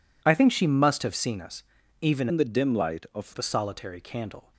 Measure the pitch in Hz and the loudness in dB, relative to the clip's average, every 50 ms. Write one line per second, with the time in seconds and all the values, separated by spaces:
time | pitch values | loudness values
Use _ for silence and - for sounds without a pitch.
0 | _ _ _ _ _ 156 160 - 269 254 - - 190 151 139 135 143 147 135 - | _ _ _ _ _ 2 4 6 6 4 4 4 2 2 4 4 4 4 2 0
1 | - - - - - 123 110 95 82 - - - _ _ _ _ _ _ _ _ | -4 -6 -4 -4 -6 -6 -6 -8 -10 -14 -16 -18 _ _ _ _ _ _ _ _
2 | 160 156 151 131 131 117 175 160 147 120 101 127 139 139 120 104 85 80 82 82 | 0 0 0 2 0 0 2 0 0 0 2 0 2 2 2 0 0 -2 -4 -8
3 | - - _ 107 101 - - - 120 - - 113 107 101 98 - - 95 87 87 | -12 -10 _ -10 -10 -10 -10 -10 -8 -4 -2 -2 -2 -4 -8 -10 -12 -12 -12 -14
4 | - - - 120 113 101 - 139 _ _ _ | -14 -10 -8 -8 -8 -8 -12 -16 _ _ _